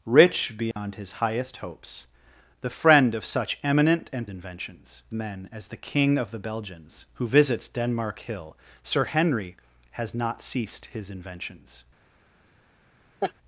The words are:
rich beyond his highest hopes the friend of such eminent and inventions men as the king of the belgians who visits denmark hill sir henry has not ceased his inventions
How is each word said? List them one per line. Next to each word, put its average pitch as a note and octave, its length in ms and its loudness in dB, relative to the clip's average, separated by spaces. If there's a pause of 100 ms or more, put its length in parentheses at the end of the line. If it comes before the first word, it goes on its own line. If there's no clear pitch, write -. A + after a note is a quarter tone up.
rich C#3 520 6
beyond G#2+ 380 -4
his G2+ 180 -10
highest A2+ 440 -2
hopes - 500 -12 (540)
the B2 80 -4
friend C#3 460 6
of A2 100 -6
such - 380 -2
eminent D3 480 2
and A#2+ 160 -6
inventions F2+ 840 -12
men G#2 400 -8
as A2 180 -12
the A2 80 -10
king C#3+ 400 0
of A#2+ 140 -4
the A2+ 80 -8
belgians F#2+ 680 -10 (100)
who B2 120 -4
visits C3+ 420 4
denmark A#2 500 -4
hill F2 360 -10 (280)
sir C3+ 220 0
henry B2+ 520 0 (340)
has A#2 220 -6
not A#2 280 -4
ceased - 460 -6
his G2+ 220 -8
inventions F2+ 760 -12 (1600)